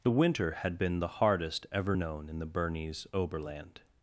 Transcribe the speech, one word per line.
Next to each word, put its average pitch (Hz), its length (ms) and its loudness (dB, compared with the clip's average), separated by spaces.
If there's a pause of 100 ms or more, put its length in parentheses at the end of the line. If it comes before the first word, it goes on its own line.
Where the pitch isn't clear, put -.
The 127 80 4
winter 120 420 4
had 87 260 -4
been 90 180 2
the 85 240 -2
hardest 90 500 2
ever 98 240 0
known 78 360 -2
in 80 100 -6
the 80 80 -4
Bernese 80 680 -4
Oberland. 78 680 -4 (220)